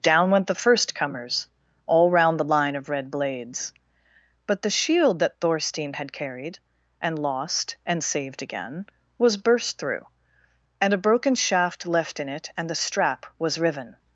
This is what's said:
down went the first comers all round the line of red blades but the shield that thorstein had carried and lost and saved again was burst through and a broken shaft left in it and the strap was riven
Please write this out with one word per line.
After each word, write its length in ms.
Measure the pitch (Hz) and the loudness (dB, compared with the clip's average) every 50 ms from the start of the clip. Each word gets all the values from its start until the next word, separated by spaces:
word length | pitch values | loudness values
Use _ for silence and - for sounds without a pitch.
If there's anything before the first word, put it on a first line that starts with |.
| - | 4
down 280 | 170 156 165 180 185 | 6 6 6 6 6
went 160 | 196 196 185 | 4 2 2
the 80 | - 180 | 0 -4
first 400 | - - 240 240 220 - - - | 2 4 4 4 4 2 -2 -2
comers 520 | - 151 143 139 123 120 123 - - - _ _ _ _ _ _ _ _ | -4 -4 -4 -4 -10 -8 -6 -6 -6 -6 _ _ _ _ _ _ _ _
all 240 | - 165 165 175 175 | 2 4 6 6 6
round 300 | 175 170 165 165 165 160 | 6 4 4 4 2 0
the 40 | 151 | 0
line 320 | 147 156 147 143 143 143 | 2 2 2 2 0 -2
of 140 | 143 135 151 | -6 -6 -4
red 220 | 147 139 135 135 | -6 -6 -4 -6
blades 600 | 143 143 143 139 131 123 120 120 127 - - - _ _ _ _ _ _ _ _ _ _ _ _ _ _ _ | -4 -2 -2 -2 -4 -6 -10 -10 -10 -10 -10 -10 _ _ _ _ _ _ _ _ _ _ _ _ _ _ _
but 160 | - 208 190 - | -2 -2 -2 0
the 80 | 208 | -2
shield 480 | - - - - 320 349 330 254 185 156 | -2 0 0 2 2 4 4 4 4 2
that 200 | 170 - - _ | 0 0 0 _
thorstein 540 | - 170 165 156 - - - 160 151 143 139 | 0 0 0 0 -2 -4 -6 -6 -8 -6 -8
had 180 | 147 143 139 | -8 -10 -10
carried 460 | - - 151 135 127 127 135 165 185 - _ _ _ _ _ _ _ _ | -8 -10 -10 -10 -8 -10 -12 -12 -14 -14 _ _ _ _ _ _ _ _
and 200 | - 170 165 151 | -4 -4 -2 -2
lost 560 | 147 143 135 131 143 151 - - - - - _ _ | -2 -2 -2 -2 -4 -4 -4 -4 -4 -6 -10 _ _
and 180 | 165 170 170 - | -4 -4 -2 -2
saved 380 | - - 151 135 135 127 - | -4 -4 -4 -6 -6 -10 -12
again 460 | 135 - - 98 87 113 143 175 202 - _ _ _ _ _ _ | -10 -8 -8 -10 -8 -8 -10 -12 -12 -14 _ _ _ _ _ _
was 180 | 233 240 208 | 2 2 2
burst 400 | 196 - 233 240 233 - - - | 2 2 2 2 2 2 -6 -8
through 300 | - 160 139 - - - _ _ _ _ _ _ _ _ _ _ _ _ _ _ _ | -6 -6 -6 -6 -6 -8 _ _ _ _ _ _ _ _ _ _ _ _ _ _ _
and 100 | 196 196 | 0 2
a 60 | 202 | 2
broken 380 | 185 185 214 220 247 - 277 254 | 2 4 2 2 4 4 2 2
shaft 500 | - - - 196 180 180 175 - _ - | 2 0 0 2 2 2 0 -2 _ -4
left 340 | 175 170 170 156 - - - | 0 0 0 0 0 -6 -8
in 100 | 147 139 | -6 -6
it 200 | 139 147 - - - | -8 -8 -10 -10 -8
and 100 | - 165 | -8 -6
the 60 | 165 170 | -4 -4
strap 540 | - - - - 202 180 147 131 - - - _ | -4 -4 -2 0 0 0 0 0 -4 -10 -20 _
was 220 | _ 165 160 151 160 | _ -2 -2 0 2
riven 360 | 165 165 147 139 127 107 - _ _ _ _ | 0 0 0 -2 -10 -12 -16 _ _ _ _